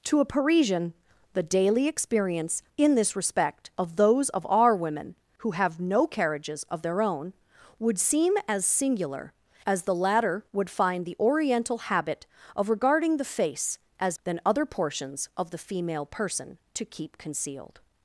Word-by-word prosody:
To 300 - +3
a 280 - +5
Parisian 270 - +2 0.4
the 185 -2 0
daily 195 - +3
experience 190 - -1
in 295 -1 +5
this 215 -5 +3
respect 195 -3 -1
of 175 -2 -4
those 225 +8 +5
of 190 -2 -5
our 235 0 +7
women 160 -3 -6 0.2
who 225 - -3
have 180 -5 0
no 185 - +2
carriages 150 - -3
of 170 -2 -6
their 170 +5 -1
own, 185 -4 -2 0.5
would 225 -2 0
seem 305 - +4 0.2
as 200 -3 +1
singular 195 - +1 0.3
as 195 -3 0
the 190 0 0
latter 200 +1 +1
would 200 -2 -2
find 180 -1 0
the 175 - -9
Oriental 245 -1 +2
habit 230 - -2 0.3
of 205 0 -1
regarding 290 +9 +3
the 280 -2 -3
face - - -2 0.2
as 185 -4 -2
than 175 -2 -4
other 285 +9 +2
portions 140 - -4
of 180 -1 -4
the 170 - -8
female 165 -5 -5
person 190 0 -5 0.2
to 225 - -4
keep 155 -6 -12
concealed. 145 -3 -7
195 Hz, 160 wpm, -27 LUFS, 170-235 Hz, 0.5 s, our